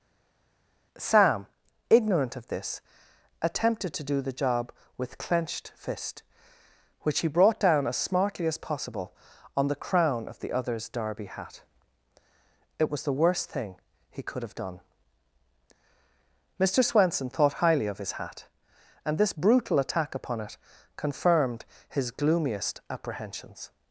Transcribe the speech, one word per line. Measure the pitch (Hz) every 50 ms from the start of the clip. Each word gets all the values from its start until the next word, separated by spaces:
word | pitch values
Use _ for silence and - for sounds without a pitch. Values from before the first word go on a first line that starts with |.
| _ _ _ _ _ _ _ _ _ _ _ _ _ _ _ _ _ _ _
Sam, | - - - - 214 196 156 117 98 98 _ _ _ _ _ _ _ _ _
ignorant | 226 240 220 214 196 156 135 120 -
of | 139 -
this, | - 98 92 - - - - _ _ _ _ - _ _ _ _ _ _ _
attempted | - 170 - - - 226 226 214 - 170 -
to | - 147
do | 139 143 139
the | 131 135 127
job | - 143 127 123 120 120 - _ _ _ _ _
with | - 127 - -
clenched | _ - - 175 170 165 156 - - _ - _
fist, | _ - - 110 - - - - - _ _ _ _ _ - _ _ _ _ _ _ _ _ _ _
which | - 156 143 -
he | -
brought | 156 151 170 185 220 214 -
down | - 185 160 147 139
as | 123 127
smartly | - - - 180 180 196 202 - - 170
as | 160 156
possible | - - - 156 139 - - 107 104 90 - _ _ - - - - - - _
on | 139 139
the | 143 143
crown | _ - - - 180 170 151 127 117 110
of | - - -
the | - -
other's | - 127 120 123 117 113 - -
Derby | - 123 110 110 107 - 104
hat. | 95 - - 90 - - - - _ _ _ _ _ _ _ _ _ _ _ _ _ _ _ _ _ _ _ _ _ _ -
It | 156 -
was | 147 143 -
the | 151 135
worst | 139 160 175 180 - - -
thing | - 147 113 98 92 _ _ _ _ _ _ _
he | _ - -
could | - - 127 117
have | 110 -
done. | - 107 95 90 87 _ _ _ _ _ _ _ _ _ _ _ _ _ _ _ _ _ _ _ _ _ _ _ _ _ _ _ _ _ _ _ _ _ _ _
Mister | - 190 185 - - 240
Swenson | - - 220 190 175 - - 165 160
thought | - - 151 143 -
highly | - 180 165 165 143 110
of | 104 98 -
his | 101 - -
hat | - 92 82 - - - _ _ _ _ _ _ _ _ _ _ _ _
and | 151 156
this | 156 208 202
brutal | - 156 151 202 247 254 - - 180 143
attack | 135 - - 170 151 - -
upon | 131 - - 120 113
it | 107 104 - _ _ - - - _ _ _
confirmed | - - 147 139 - - 180 170 160 139 123 120 113 - _ - - _ _
his | - 143 127 120
gloomiest | - - 147 151 165 170 160 131 107 98 - - - - _ _
apprehensions. | 131 - - 120 110 107 113 101 - - - - 101 - - - _ _ _ _